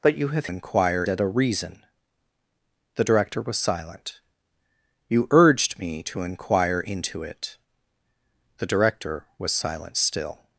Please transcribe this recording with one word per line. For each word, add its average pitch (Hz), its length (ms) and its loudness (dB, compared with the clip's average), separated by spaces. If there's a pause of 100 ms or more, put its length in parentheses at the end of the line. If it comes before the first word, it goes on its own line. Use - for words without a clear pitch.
'But 151 160 4
you 143 120 -2
have 151 180 -4
inquire 90 640 0
at 95 120 0
a 101 60 2
reason.' 101 580 -2 (1080)
The 110 100 2
Director 107 360 2
was 113 160 -6
silent. - 640 -6 (880)
'You 120 220 2
urged 156 460 6
me 80 260 -8
to - 180 -8
inquire 90 580 0
into 87 440 -6
it.' - 340 -12 (1000)
The - 80 -6
Director 95 600 -2 (120)
was - 160 -6
silent 80 440 -8
still. - 480 -6 (140)